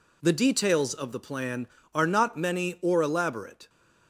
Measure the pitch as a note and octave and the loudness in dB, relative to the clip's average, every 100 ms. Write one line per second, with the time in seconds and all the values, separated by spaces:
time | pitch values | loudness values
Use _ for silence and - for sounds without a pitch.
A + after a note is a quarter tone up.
0 | _ _ D#3+ D#3 C4 - G3+ D#3+ C3+ - | _ _ 0 4 2 2 2 2 0 -6
1 | C3 A#2+ - C#3 B2+ B2 A#2+ _ _ D3+ | -8 -10 -10 -6 -6 -6 -8 _ _ 0
2 | E3 G3+ A#3 D#3 F3 F3+ F3+ F3 F3 F3 | 2 2 2 0 -4 -2 -6 -2 0 2
3 | D3 E3 E3+ A#2 F#2+ - - _ _ _ | 2 0 -2 -4 -12 -18 -20 _ _ _